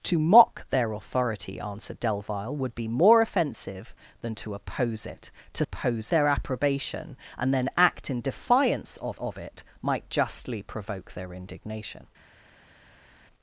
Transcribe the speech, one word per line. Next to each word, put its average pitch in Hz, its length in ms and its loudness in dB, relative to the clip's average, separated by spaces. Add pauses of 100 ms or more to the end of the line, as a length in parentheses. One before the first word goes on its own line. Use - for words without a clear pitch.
"To 170 120 2
mock 170 540 6
their 117 220 2
authority," 110 640 -2
answered 101 400 -8
Delvile, 104 560 -2
"would 131 180 -2
be 113 140 -4
more 180 340 6
offensive 123 720 -2 (280)
than 113 120 -2
to 107 220 -6
oppose 113 500 -2
it; - 240 -12 (240)
to - 100 0
oppose 120 500 -2
their 151 160 4
approbation, 139 880 -2 (220)
and 135 160 2
then 131 240 0
act - 320 2
in 123 100 -2
defiance 180 760 0
of 113 240 -6
of 110 240 -6
it, - 260 -10 (180)
might 139 280 -2
justly 123 520 0
provoke 101 520 -8
their 92 180 -8
indignation. 92 760 -10 (1300)